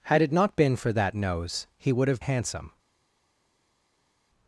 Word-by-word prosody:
Had 155 +1 +4
it 160 -3 +2
not 195 +5 +3
been 145 -6 +4
for 120 +1 -2
that 110 0 0
nose 90 -5 -4
he 135 - -1
would 130 +2 +1
have 135 -2 0
handsome. 125 -6 -4
130 Hz, 150 wpm, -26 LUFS, 105-155 Hz, -, Had